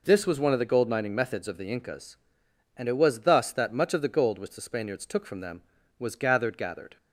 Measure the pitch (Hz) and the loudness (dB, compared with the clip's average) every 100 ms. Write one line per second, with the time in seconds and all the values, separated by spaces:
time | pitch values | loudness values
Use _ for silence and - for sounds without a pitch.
0 | - 202 190 143 143 127 120 127 117 113 | 4 4 4 0 2 2 4 4 4 0
1 | 104 104 127 104 95 90 95 123 110 73 | -2 -2 -2 -4 -8 -10 -8 -8 -8 -14
2 | - - _ _ _ _ _ - 120 127 | -16 -20 _ _ _ _ _ -8 -4 4
3 | 156 113 175 151 - - 113 120 165 170 | 4 4 4 4 4 -4 -4 0 0 0
4 | 143 156 120 95 98 - - 120 107 95 | 0 2 2 0 -10 -12 -8 -6 -6 -8
5 | - - - 98 90 87 _ _ _ _ | -6 -6 -6 -10 -10 -12 _ _ _ _
6 | 120 - 131 127 113 - 95 82 - - | -8 -2 2 2 0 -4 -8 -8 -16 -20
7 | _ | _